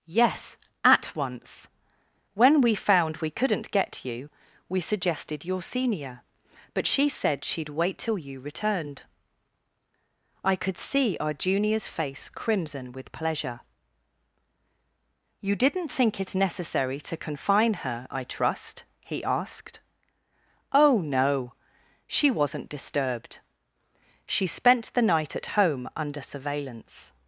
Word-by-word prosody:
"Yes, 230 Hz, +9 st, +1 dB, 0.3 s
at -, -, +6 dB
once. -, -, -5 dB, 0.6 s
When 265 Hz, +7 st, +7 dB
we 235 Hz, -3 st, +5 dB
found 175 Hz, -6 st, +3 dB
we 160 Hz, -1 st, -2 dB
couldn't 245 Hz, -, -1 dB
get 195 Hz, -2 st, 0 dB
you, 125 Hz, +3 st, -7 dB, 0.4 s
we 185 Hz, +1 st, -1 dB
suggested 170 Hz, -5 st, -2 dB
your 185 Hz, +1 st, -2 dB
senior, 170 Hz, -, -2 dB, 0.5 s
but -, -, +1 dB
she 285 Hz, +1 st, +5 dB
said 145 Hz, -, 0 dB
she'd 155 Hz, -2 st, -2 dB
wait 170 Hz, +5 st, -1 dB
till 225 Hz, -2 st, -1 dB
you 140 Hz, -6 st, -9 dB
returned." 145 Hz, 0 st, -3 dB, 1.4 s
I 195 Hz, 0 st, +3 dB
could 190 Hz, 0 st, -4 dB
see 270 Hz, -8 st, +1 dB
our 150 Hz, -, -2 dB
junior's 205 Hz, +7 st, +1 dB
face 140 Hz, -4 st, -4 dB
crimson 150 Hz, -, -3 dB
with 130 Hz, 0 st, -12 dB
pleasure. 155 Hz, -7 st, -3 dB, 1.8 s
"You 200 Hz, 0 st, 0 dB
didn't 300 Hz, +6 st, +2 dB
think 230 Hz, -6 st, +1 dB
it 190 Hz, -, 0 dB
necessary 170 Hz, -8 st, 0 dB
to 165 Hz, -, -5 dB
confine 200 Hz, +9 st, +2 dB
her, 120 Hz, 0 st, -4 dB
I 135 Hz, -1 st, -4 dB
trust?" 125 Hz, -, -2 dB, 0.2 s
he -, -, -6 dB
asked. -, -, -3 dB, 0.9 s
"Oh, 280 Hz, -5 st, +6 dB
no; 135 Hz, -3 st, 0 dB, 0.5 s
she 290 Hz, -2 st, +5 dB
wasn't 145 Hz, -, -1 dB
disturbed. 135 Hz, -4 st, -3 dB, 0.8 s
She 190 Hz, -, +2 dB
spent 245 Hz, +5 st, +4 dB
the 245 Hz, -, +3 dB
night 160 Hz, -, +2 dB
at -, -, -5 dB
home 150 Hz, -11 st, +3 dB
under 145 Hz, -2 st, -4 dB
surveillance." 140 Hz, -4 st, -6 dB
165 Hz, 125 wpm, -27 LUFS, 140-210 Hz, 1.8 s, When